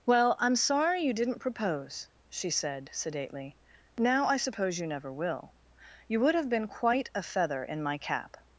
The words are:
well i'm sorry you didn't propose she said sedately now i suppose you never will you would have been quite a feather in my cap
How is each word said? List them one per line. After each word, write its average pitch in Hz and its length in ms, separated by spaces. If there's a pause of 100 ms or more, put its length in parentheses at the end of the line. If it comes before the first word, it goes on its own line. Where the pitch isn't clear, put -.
well 240 360
i'm 247 160
sorry 320 480
you 269 100
didn't 233 280
propose 170 640 (200)
she - 220
said 139 420
sedately 139 640 (440)
now 254 260
i 277 120
suppose 190 420
you 170 80
never 143 260
will 151 400 (540)
you 220 140
would 294 120
have 311 160
been 220 180
quite 240 480
a 196 80
feather 147 440
in 156 180
my 143 140
cap - 400 (200)